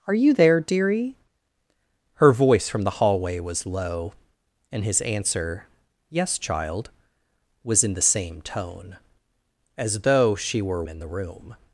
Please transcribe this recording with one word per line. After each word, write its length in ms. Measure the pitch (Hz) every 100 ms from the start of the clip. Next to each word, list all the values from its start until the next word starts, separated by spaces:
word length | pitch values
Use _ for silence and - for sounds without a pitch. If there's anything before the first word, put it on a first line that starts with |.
| -
"Are 60 |
you 200 | 214 285
there, 260 | 262 160 165
dearie?" 580 | 160 185 196 220 247 262 _ _ _ _ _ _ _ _ _
Her 160 | _ 147
voice 360 | 120 135 107 -
from 140 | 117
the 80 | 98
hallway 480 | - 107 98 90 90
was 260 | 87 85
low; 480 | 95 92 90 85 85 - _ _ _ _ _
and 120 | -
his 180 | 101 101
answer, 680 | 120 104 98 95 82 92 - _ _ _ _
"Yes, 280 | 160 180 -
child," 540 | - 80 78 90 131 _ _ _ _ _ _ _
was 200 | 120 110
in 100 | 110
the 80 | 87
same 400 | - 110 87 82
tone, 560 | - 110 90 90 92 92 _ _ _ _ _ _ _ -
as 240 | 113 104
though 340 | 135 135 117
she 260 | 98 - 113
were 220 | 98 90 80
in 140 | 80
the 80 | 80
room. 480 | 90 90 90 - 117 _